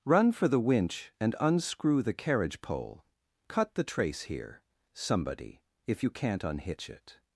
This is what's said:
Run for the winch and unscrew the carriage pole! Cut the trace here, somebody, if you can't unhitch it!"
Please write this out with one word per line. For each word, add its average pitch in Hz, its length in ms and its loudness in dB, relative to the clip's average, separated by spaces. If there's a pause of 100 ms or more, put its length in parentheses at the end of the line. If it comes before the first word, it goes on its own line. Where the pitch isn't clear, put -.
Run 202 260 6
for 190 160 2
the 131 120 4
winch 113 600 2
and 113 200 2
unscrew 151 600 2
the 117 120 -2
carriage 110 480 -2
pole! 58 440 -8 (420)
Cut - 280 -2
the 175 80 -2
trace - 400 -4
here, 57 400 -10 (300)
somebody, 65 680 -4 (260)
if 117 180 -2
you 123 80 0
can't 104 320 -4
unhitch 76 460 -6
it!" - 300 -20 (160)